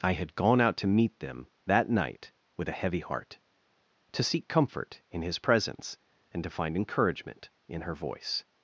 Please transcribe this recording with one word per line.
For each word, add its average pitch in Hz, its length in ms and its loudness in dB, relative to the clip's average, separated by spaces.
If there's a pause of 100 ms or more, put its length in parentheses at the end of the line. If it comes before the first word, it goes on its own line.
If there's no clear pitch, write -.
I 92 100 4
had 85 220 -4
gone 117 240 6
out 117 180 4
to 101 100 -2
meet 107 320 2
them 64 280 -10 (200)
that 98 220 4
night 80 420 -2 (260)
with 87 120 -4
a 90 40 -4
heavy 90 280 -2
heart, - 380 -8 (760)
to 131 120 -2
seek - 240 -2
comfort - 640 0
in 85 120 -6
his 85 160 -4
presence - 600 0 (340)
and 85 120 -4
to 90 60 -6
find 80 260 -2
encouragement - 760 -2 (180)
in 82 140 -8
her 120 120 -6
voice. - 500 -6 (200)